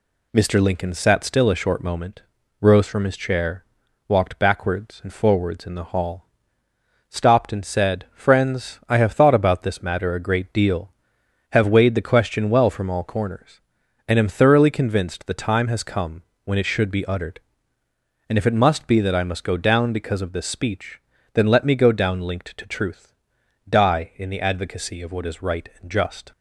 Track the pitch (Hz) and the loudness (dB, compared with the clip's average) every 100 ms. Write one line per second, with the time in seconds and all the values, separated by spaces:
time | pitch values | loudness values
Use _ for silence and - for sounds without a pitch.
0 | _ _ _ 113 101 101 98 92 92 90 | _ _ _ 0 2 2 0 -2 -6 -2
1 | 110 98 - 131 120 87 95 87 90 85 | 2 2 0 0 0 0 -2 -4 -4 -6
2 | 87 - _ _ _ _ 104 104 101 104 | -10 -16 _ _ _ _ 6 6 4 -4
3 | 98 - - 90 85 90 _ _ _ _ | -6 -6 -4 -2 -2 -6 _ _ _ _
4 | _ 98 92 - 101 101 107 92 110 - | _ 0 0 0 0 0 -2 -4 -8 -18
5 | 98 - 110 98 87 90 - 90 87 92 | -18 -2 2 2 -2 -8 -12 -12 -6 -6
6 | 87 85 _ _ _ _ _ _ _ _ | -6 -10 _ _ _ _ _ _ _ _
7 | _ - 127 117 - 104 98 - 98 92 | _ 0 2 2 0 -10 -6 -2 -2 -2
8 | - _ - 131 135 131 - - _ 120 | -10 _ 2 4 2 -4 -12 -18 _ 2
9 | 110 - 151 120 95 90 95 - 90 90 | 2 4 4 6 2 0 -4 -8 -6 -4
10 | 90 90 92 92 95 110 101 85 98 _ | -4 -6 -2 -4 -2 0 0 0 -6 _
11 | _ _ _ _ _ 120 104 110 123 113 | _ _ _ _ _ 2 4 6 6 2
12 | - 120 - - 107 120 117 - 95 90 | 2 0 0 -4 0 2 2 0 -6 -6
13 | 87 110 101 90 _ _ _ _ _ _ | -6 -8 -8 -10 _ _ _ _ _ _
14 | - 113 104 - 131 147 151 - 127 107 | -2 0 0 4 6 6 4 0 -2 -2
15 | 90 - - - - 110 120 117 - 104 | -4 -10 -10 -8 -2 -2 -2 -4 -6 -6
16 | 85 80 _ _ - 98 98 - 104 101 | -6 -10 _ _ -4 -4 -2 -2 -2 -2
17 | 92 95 80 - _ _ _ _ _ _ | -4 -6 -6 -12 _ _ _ _ _ _
18 | _ _ _ 110 117 113 131 151 - 113 | _ _ _ 0 2 4 2 2 2 2
19 | 98 90 90 - - 90 104 113 120 107 | 2 0 -2 -6 -4 -2 2 2 2 -4
20 | - 98 90 90 - - 120 98 - - | -4 -6 -4 -8 -8 -6 -6 -6 -14 -20
21 | _ _ _ - 107 113 139 131 123 110 | _ _ _ 0 2 2 2 4 2 2
22 | 92 92 90 87 - - - - 95 - | -2 -2 -6 -8 -10 -18 -14 -6 -6 -6
23 | _ _ _ _ _ _ - 107 98 82 | _ _ _ _ _ _ 0 2 4 0
24 | 85 - 95 95 95 92 95 - - 85 | -6 -12 -10 -4 -4 -4 -8 -10 -12 -12
25 | 85 90 85 78 92 82 - _ 87 101 | -10 -8 -8 -6 -6 -6 -8 _ -6 -2
26 | 85 - - _ | -2 -6 -20 _